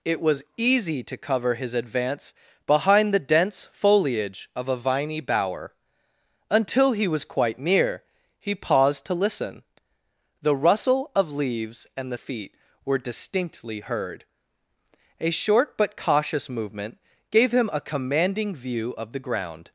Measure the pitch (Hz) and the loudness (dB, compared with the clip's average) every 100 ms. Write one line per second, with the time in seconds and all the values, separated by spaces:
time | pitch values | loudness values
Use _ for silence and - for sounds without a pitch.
0 | 165 165 160 139 - - 240 262 180 143 | -4 0 0 0 -4 -2 2 2 0 -4
1 | 113 127 - 131 123 117 123 120 117 123 | -6 -12 -2 0 0 0 -2 -4 -2 -2
2 | 123 143 - _ _ _ - 147 185 202 | -2 -4 -8 _ _ _ 2 4 6 4
3 | 214 196 139 156 190 - - - 202 208 | 4 0 4 2 4 -2 -10 0 4 4
4 | 151 113 101 95 - 127 127 127 123 135 | 4 0 -4 -8 -10 -6 -2 -2 0 -2
5 | 151 156 127 113 95 82 80 _ _ _ | -2 -6 -2 0 0 -4 -10 _ _ _
6 | _ _ _ _ _ 220 220 247 269 214 | _ _ _ _ _ 0 2 2 2 2
7 | 202 156 - - 120 113 147 190 120 90 | 0 0 -2 0 0 0 0 2 2 -2
8 | _ _ _ _ - 202 - 143 135 147 | _ _ _ _ -8 -8 2 4 4 2
9 | - 175 208 - 104 - _ _ _ _ | -4 -2 -2 -2 -6 -10 _ _ _ _
10 | _ _ _ _ 151 139 156 208 - 262 | _ _ _ _ 0 4 4 4 2 0
11 | 269 - 165 147 139 117 110 117 - - | 0 -2 -2 -2 -2 -2 -4 -6 -8 -10
12 | 131 123 - 120 95 _ _ _ - 135 | -8 -8 -6 -8 -8 _ _ _ -4 -2
13 | 127 117 - 190 175 - 113 107 101 117 | -2 -4 -2 -4 -4 -8 -10 -10 -6 -4
14 | 92 90 _ _ _ _ _ _ _ _ | -4 -10 _ _ _ _ _ _ _ _
15 | _ _ 165 165 - 214 285 - 208 - | _ _ -4 -2 2 2 2 -2 -2 0
16 | - 147 151 147 - 120 107 101 107 - | 2 2 2 -4 -4 -6 -6 -6 -10 -12
17 | _ _ _ 220 247 240 226 147 - 147 | _ _ _ 2 4 2 0 -4 -4 -4
18 | 127 143 185 196 208 156 127 117 113 123 | -2 0 0 -2 -4 -6 -4 -4 -4 -6
19 | 113 135 131 110 90 82 82 | -8 -8 -4 -4 -4 -10 -16